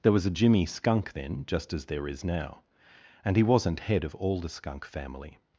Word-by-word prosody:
There 110 - +8
was 100 -3 +3
a 100 - +2
Jimmy 105 0 +6
Skunk 110 +5 0
then, 70 -2 -7
just - - -3
as - - -5
there 75 -1 -5
is 70 +3 -8
now, 85 -5 -4 0.6
and 95 - +1
he 110 - +7
wasn't 110 -9 +4
head 100 -4 0
of 75 - -7
all 95 -1 -1
the 85 - -6
Skunk 70 -3 -10
family. 70 +2 -12
85 Hz, 215 wpm, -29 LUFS, 75-105 Hz, 0.6 s, There